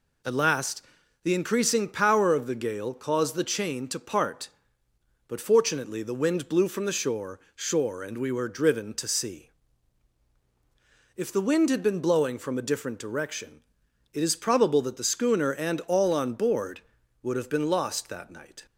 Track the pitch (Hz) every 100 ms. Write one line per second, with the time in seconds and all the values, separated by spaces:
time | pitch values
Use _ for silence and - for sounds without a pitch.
0 | _ _ 127 127 156 139 135 - _ _
1 | _ _ 170 180 - 233 226 233 196 -
2 | 208 214 185 151 123 117 117 107 110 127
3 | - 156 151 156 - - 196 127 131 -
4 | - 208 123 - - _ _ _ _ _
5 | _ _ _ 120 - 226 - 147 110 110
6 | 107 123 160 175 139 165 190 - 202 185
7 | 135 110 95 95 _ - - 170 123 92
8 | 95 117 131 123 123 110 156 120 104 -
9 | - - 117 85 - _ _ _ _ _
10 | _ _ _ _ _ _ _ _ _ _
11 | _ - 175 196 196 311 311 254 202 190
12 | 160 165 139 123 - 127 120 143 131 107
13 | 107 127 156 - - 123 _ _ _ _
14 | _ 147 160 - - 247 202 147 127 123
15 | 120 - 240 214 139 135 160 160 - 180
16 | 196 156 127 117 233 156 92 92 _ _
17 | _ _ 123 127 123 151 151 180 127 -
18 | - 90 - 85 - - -